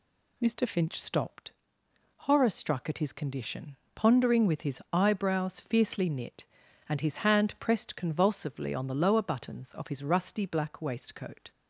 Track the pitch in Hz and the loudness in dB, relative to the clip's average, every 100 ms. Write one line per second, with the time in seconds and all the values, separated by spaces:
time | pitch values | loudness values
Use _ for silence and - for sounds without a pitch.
0 | _ _ _ _ 233 - 247 - 160 - | _ _ _ _ -2 0 -2 0 0 -2
1 | - 147 120 - - _ _ _ _ _ | -2 -2 -2 -10 -20 _ _ _ _ _
2 | _ _ - 285 240 - - 131 - - | _ _ 2 4 4 2 -2 -2 -2 -4
3 | 147 - 143 135 117 - 147 135 _ - | -4 -4 -6 -6 -8 -10 -12 -16 _ 2
4 | 220 247 240 233 208 156 147 131 - 175 | 6 6 6 4 4 2 -2 -6 -2 2
5 | 202 202 196 190 185 - - 226 214 - | 2 2 0 0 -2 -6 0 2 2 0
6 | 185 135 120 - - _ _ _ - 147 | -2 -2 -6 -12 -20 _ _ _ -6 -2
7 | 151 - 214 208 208 - - 226 - - | -2 0 2 4 2 -2 -2 0 -2 -6
8 | 175 156 196 208 147 - 143 139 131 135 | -4 2 2 2 -8 -6 -4 -4 -2 0
9 | 180 220 214 131 - 120 127 - - 135 | 2 2 0 -6 -6 -12 -12 -12 -8 -8
10 | 143 180 - - 196 160 151 - 151 120 | 0 0 0 -6 -4 -2 -4 -6 -6 -6
11 | - - 139 - - _ | -10 -12 -12 -14 -20 _